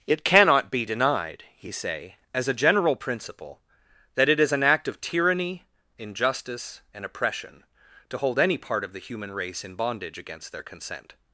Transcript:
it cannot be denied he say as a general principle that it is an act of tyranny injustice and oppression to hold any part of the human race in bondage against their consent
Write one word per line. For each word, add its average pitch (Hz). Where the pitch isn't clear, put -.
it 175
cannot 170
be 120
denied 110
he -
say 85
as 127
a 135
general 156
principle -
that 135
it 151
is 143
an 139
act 147
of -
tyranny 180
injustice 120
and 101
oppression -
to 123
hold 127
any 165
part 107
of 95
the 98
human 104
race 92
in 95
bondage 98
against 80
their 78
consent 80